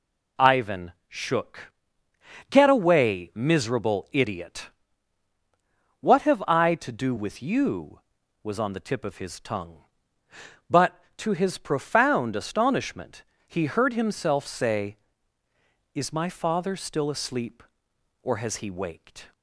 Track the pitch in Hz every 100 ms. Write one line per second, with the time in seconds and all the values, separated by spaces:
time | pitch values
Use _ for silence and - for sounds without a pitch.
0 | _ _ _ - 131 131 107 95 87 -
1 | _ - - 120 - - - _ _ _
2 | _ _ - - - 269 277 269 170 165
3 | 120 95 87 104 135 165 110 123 107 101
4 | - 143 120 90 85 - - _ _ _
5 | _ _ _ _ _ _ _ _ _ _
6 | 151 269 294 240 185 165 170 170 - 113
7 | 131 117 104 - 135 247 269 95 73 -
8 | _ _ _ _ 104 101 104 95 - 131
9 | 104 - 92 - - 107 85 78 _ _
10 | _ _ _ - - - _ 170 180 _
11 | _ - 220 170 190 - - 143 - 220
12 | 269 247 117 101 - 220 247 208 - -
13 | - - _ _ _ 170 151 - 269 233
14 | 220 - 165 143 - - 123 107 101 -
15 | _ _ _ _ _ _ _ _ _ 147
16 | 127 156 175 - 170 170 185 190 - 156
17 | 147 139 - 123 117 - _ _ _ _
18 | _ _ - 107 117 - 107 90 92 78
19 | - - - _